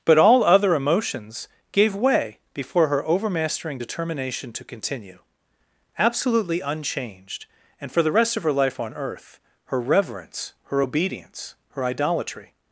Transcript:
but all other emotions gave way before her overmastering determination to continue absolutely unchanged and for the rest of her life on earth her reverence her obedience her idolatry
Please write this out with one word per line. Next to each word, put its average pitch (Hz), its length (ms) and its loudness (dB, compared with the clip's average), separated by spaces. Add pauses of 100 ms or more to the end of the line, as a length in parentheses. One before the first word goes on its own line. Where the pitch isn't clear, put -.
but 160 140 8
all 220 260 8
other 185 320 6
emotions 135 720 -2 (240)
gave 202 240 4
way 202 440 0 (140)
before 151 340 0
her 143 200 -2
overmastering 165 720 -2
determination 131 760 -6
to - 120 -14
continue 110 540 -10 (800)
absolutely 220 640 0
unchanged 135 840 -8 (340)
and 135 100 -8
for 170 120 2
the 156 100 2
rest 226 240 2
of 185 80 -4
her 151 80 2
life 135 260 0
on 120 160 -6
earth 135 440 -10 (280)
her 127 140 0
reverence 123 720 -2 (120)
her 139 160 0
obedience 139 760 -4 (160)
her 135 120 -4
idolatry 127 680 -4 (180)